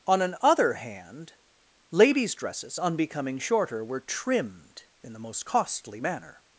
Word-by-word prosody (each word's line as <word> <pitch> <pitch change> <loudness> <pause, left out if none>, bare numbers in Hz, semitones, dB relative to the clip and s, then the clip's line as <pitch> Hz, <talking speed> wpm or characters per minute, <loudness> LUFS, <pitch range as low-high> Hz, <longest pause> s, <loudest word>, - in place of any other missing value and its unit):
On 190 0 +5
an 180 -1 -1
other 335 - +5
hand, - - -14 0.6
ladies' 240 -1 +6
dresses - - -7
on 175 -1 -1
becoming 145 -4 -3
shorter 130 - -1
were 130 +3 -6
trimmed 130 - -4 0.2
in 115 - -16
the 110 - -17
most 115 -1 -7
costly - - -2
manner. - - -6
175 Hz, 145 wpm, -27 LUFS, -, 0.6 s, ladies